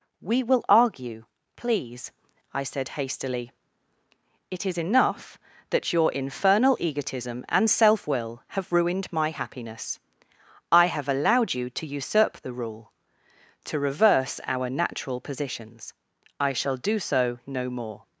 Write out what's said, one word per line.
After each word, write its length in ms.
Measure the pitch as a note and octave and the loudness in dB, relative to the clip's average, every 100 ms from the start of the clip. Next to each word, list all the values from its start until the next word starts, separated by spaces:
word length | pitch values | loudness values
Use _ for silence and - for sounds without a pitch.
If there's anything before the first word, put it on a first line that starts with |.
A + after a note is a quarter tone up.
| _ _ | _ _
'We 220 | D#3 B3 | -2 0
will 200 | A#3 B3+ - | 2 0 6
argue, 560 | G#3+ A#3+ - B2 A2+ - _ _ | 6 6 0 -10 -10 -14 _ _
please,' 560 | - A#3+ A3 A#2+ B2 - _ _ _ _ | -8 -2 -2 -2 -12 -14 _ _ _ _
I 100 | C#3 | -6
said 260 | C#3 C#3 C3 | -4 -4 -6
hastily. 600 | - C3+ - C3 B2 B2 _ _ _ _ _ _ _ _ _ _ | -4 -6 -4 -4 -4 -6 _ _ _ _ _ _ _ _ _ _
'It 160 | F3 | -6
is 120 | G3 F3 | -4 -2
enough 600 | E3 A#3+ D#3 - - - _ - _ | 2 4 2 -2 -14 -20 _ -20 _
that 240 | D#3 - | -2 2
your 180 | E3+ D#3+ | 2 2
infernal 640 | C#3+ C3+ - G3 G#3 C4 B3+ | 0 -6 0 4 6 4 2
egotism 680 | E3+ C#3+ - C3 A#2+ A#2+ - | 0 -2 -6 -6 -6 -8 -2
and 200 | F3+ G#3+ | 0 2
self 380 | - A3 G#3+ - | 6 4 4 0
will 360 | C3 A#2 A#2+ _ | -2 -2 -10 _
have 220 | - F#3 | -6 0
ruined 360 | F3 E3+ F#3 F#3+ | 2 2 -2 -2
my 200 | E3 D#3 | -2 -2
happiness. 680 | D3+ B2 - A#2 A2 - - _ _ _ _ _ - _ | -2 -8 -6 -10 -10 -10 -12 _ _ _ _ _ -20 _
I 160 | E3+ F3 | 4 4
have 220 | D3+ C#3 | 0 0
allowed 440 | C3+ E3 B3 A3+ | 0 2 2 0
you 160 | B2+ B2 | -2 -4
to 140 | - | -6
usurp 560 | D3+ C#3+ - G#3+ - - | -6 -6 0 2 2 -2
the 120 | C3 | -8
rule, 380 | B2 A#2 A2 A2+ _ _ _ _ _ _ _ | -4 -6 -6 -16 _ _ _ _ _ _ _
to 140 | - D3+ | -6 -2
reverse 600 | C#3 D3 G#3+ D3 C3 - | -2 4 4 6 0 -8
our 240 | - C3 B2+ | -6 -4 -2
natural 520 | C3+ - - - B2+ | -2 -2 -4 -6 -6
positions. 720 | - C3+ C#3 - A2 A2+ - _ _ _ _ _ | -6 -6 -6 -6 -12 -16 -20 _ _ _ _ _
I 140 | C#3+ | -2
shall 240 | C3 D3 B2+ | 0 -2 -2
do 220 | F#3+ A3 | 0 -2
so 400 | - C3+ B2 A#2+ | 0 2 2 -2
no 240 | - C3 B2+ | -6 -4 -4
more. 360 | B2 A2+ G2+ _ _ | -4 -6 -10 _ _